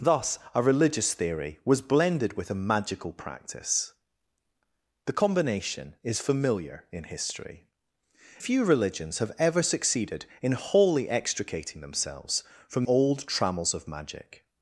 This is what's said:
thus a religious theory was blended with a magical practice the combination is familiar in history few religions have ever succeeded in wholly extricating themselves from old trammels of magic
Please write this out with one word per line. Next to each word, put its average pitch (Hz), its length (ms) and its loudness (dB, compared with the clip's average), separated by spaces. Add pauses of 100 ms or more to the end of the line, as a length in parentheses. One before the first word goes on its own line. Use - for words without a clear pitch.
thus 147 380 2 (160)
a 120 80 4
religious 135 500 4
theory 78 500 -4
was 131 200 4
blended 151 500 2
with 95 160 -6
a 104 60 -2
magical 98 580 -2
practice - 800 -6 (1120)
the 135 80 -2
combination 127 920 0
is 117 160 -2
familiar 120 720 -2
in 85 120 -8
history - 640 -10 (720)
few 254 280 0
religions 101 520 2
have 110 220 -4
ever 165 240 2
succeeded - 640 -2 (160)
in 127 100 0
wholly 165 560 4
extricating 90 720 -4
themselves 71 640 -6 (260)
from 123 160 0
old 135 440 2
trammels 90 480 0
of 82 140 -8
magic - 560 -14 (160)